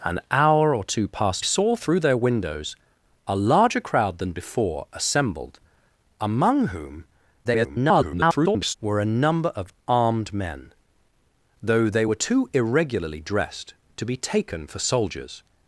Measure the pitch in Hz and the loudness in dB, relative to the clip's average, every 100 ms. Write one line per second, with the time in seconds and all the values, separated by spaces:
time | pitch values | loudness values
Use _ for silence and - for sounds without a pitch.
0 | 85 87 _ 131 151 156 151 123 92 - | -4 -6 _ 2 4 4 4 0 -2 -2
1 | 101 - 104 90 - - 214 233 - 175 | -2 0 -2 0 -2 0 0 0 0 2
2 | 156 127 123 120 85 76 76 - _ _ | 2 2 2 0 -2 -6 -10 -14 _ _
3 | _ _ - 98 101 165 233 247 - 135 | _ _ -4 0 4 4 4 2 0 0
4 | 101 85 92 85 - - 98 73 - - | 0 -2 -6 -6 -6 -2 0 -2 -10 -6
5 | - 147 131 73 62 - _ _ _ _ | -2 0 0 -4 -12 -16 _ _ _ _
6 | _ _ 107 113 196 285 196 95 71 76 | _ _ -2 2 2 2 0 -4 -10 -14
7 | - _ _ _ - 117 117 101 139 165 | -18 _ _ _ -2 0 0 0 4 4
8 | 101 87 165 143 170 208 - - 104 104 | 2 2 2 2 0 0 -4 -6 -2 0
9 | 107 113 151 165 160 - 95 _ - 123 | 0 2 2 0 -2 -6 -10 _ 0 2
10 | 117 113 104 101 90 69 65 _ _ _ | 2 0 -4 -4 -6 -8 -14 _ _ _
11 | _ _ _ _ _ _ 107 113 110 107 | _ _ _ _ _ _ 0 2 4 2
12 | 110 110 - 254 254 135 113 139 160 110 | 0 0 0 0 2 0 2 2 0 -2
13 | 80 78 78 101 80 - - _ _ - | -4 -8 -4 -2 -2 -6 -16 _ _ -8
14 | 113 131 - 214 - 82 73 - - 127 | -6 -6 -2 -2 -2 -8 -10 -6 -2 0
15 | 101 69 62 - _ _ | 0 -6 -12 -16 _ _